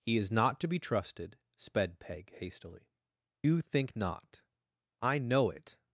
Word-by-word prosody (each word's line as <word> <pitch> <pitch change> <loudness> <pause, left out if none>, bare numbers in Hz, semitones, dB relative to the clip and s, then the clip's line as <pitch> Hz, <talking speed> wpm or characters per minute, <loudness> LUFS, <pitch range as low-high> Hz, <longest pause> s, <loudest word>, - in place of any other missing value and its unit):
"He 115 0 +2
is 100 -2 -1
not 110 +5 +4
to 175 - 0
be 180 +1 0
trusted," - - -4 0.2
sped 85 -3 -2
Peg, 90 +2 -13
hastily. 90 0 -13 0.5
"You 160 +3 +4
think 135 -5 -1
not?" 95 -7 -6 0.6
"I 130 +4 +3
know 130 0 +3
it." - - -16
120 Hz, 150 wpm, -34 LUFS, 95-140 Hz, 0.6 s, not